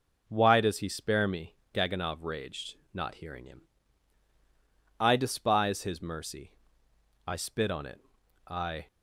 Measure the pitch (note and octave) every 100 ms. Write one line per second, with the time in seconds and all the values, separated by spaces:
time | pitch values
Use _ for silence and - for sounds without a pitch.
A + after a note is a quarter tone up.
0 | _ _ _ A2 A2+ A#2 G#2+ - F#2+ -
1 | - G#2+ G2+ F2+ D#2+ _ _ - F#2 F#2+
2 | E2+ D#2 E2 D#2 C2+ - - - _ F#2
3 | D#2+ - E2 C2 B1+ B1+ _ _ _ _
4 | _ _ _ _ _ _ _ _ _ _
5 | A2+ B2 B2+ - A2+ G#2 G2+ F#2+ G2+ E2
6 | E2+ D#2+ - C#2+ - _ _ _ _ _
7 | _ _ - F2 - - G#2+ E2 C#2 -
8 | _ _ _ _ - F2 F2 D#2+ - _